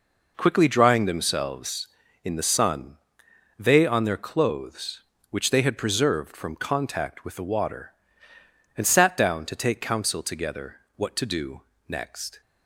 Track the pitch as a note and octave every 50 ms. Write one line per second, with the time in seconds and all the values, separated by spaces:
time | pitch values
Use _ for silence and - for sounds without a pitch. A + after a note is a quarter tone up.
0 | _ _ _ _ _ _ _ - - F3 - G3+ E3 C#3 - A#2+ A#2+ A#2+ A#2+ A2+
1 | G#2+ F#2 E2+ E2 D#2+ - - D2+ C#2 C2+ C2+ B1+ B1 - - - - _ _ _
2 | _ _ _ _ _ F#2+ E2 D#2+ D#2+ - - - A#2 F#2+ D#2 C#2 B1+ C2 D2 _
3 | _ _ _ _ _ _ _ _ _ _ _ - G2+ A2+ C#3 D3+ E3 C#3+ A#2 A#2
4 | A2+ G#2+ G2+ F2+ - - - D#3+ D3+ A#2 D2+ C#2 C2 B1 - - - - - -
5 | _ _ _ _ _ _ - G2+ - - - C3 B2+ C#3 A2+ - - A2 G2 A2
6 | C#3+ D3 F#2+ D2+ C#2+ - - - - E2+ D#2+ - - - C#3 C#3 C#3 - - -
7 | D2+ C2+ _ - - F2+ - - F2+ F2+ G#2+ G#2+ F#2+ D2+ - C2 - - _ _
8 | _ _ _ _ - - - - - _ _ _ _ _ _ - A2 - - F3+
9 | F3+ F#3 F3+ - A2+ F#2 E2 D#2+ D#2+ - - - - B2 A2 - - - A2+ G#2+
10 | G#2 - - E2 - - - D#2 E2 D#2 D2 C#2+ C2+ C2+ - _ _ _ _ -
11 | G#2+ - _ - C3+ G#2+ F2+ E2 C#2+ C2 C2+ C#2 _ _ _ _ _ - E2+ C2+
12 | - _ - - - - - - _ _ _ _ _